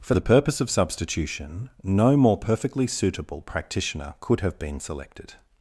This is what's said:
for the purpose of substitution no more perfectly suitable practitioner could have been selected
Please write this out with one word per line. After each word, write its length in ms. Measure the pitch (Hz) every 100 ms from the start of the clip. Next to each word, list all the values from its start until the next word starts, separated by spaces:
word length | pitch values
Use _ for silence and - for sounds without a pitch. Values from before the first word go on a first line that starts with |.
for 140 | -
the 80 | 95
purpose 400 | - 127 135 -
of 100 | 127
substitution 1000 | - 90 - 85 - 73 - 73 85 127 -
no 320 | 95 98 120
more 220 | 143 123 98
perfectly 500 | 110 113 127 135 127
suitable 540 | - 98 - 76 76
practitioner 720 | - 80 - - - 78 71 -
could 200 | - 117
have 160 | 95 -
been 220 | 76 73
selected 560 | - 73 67 - 82 - _ _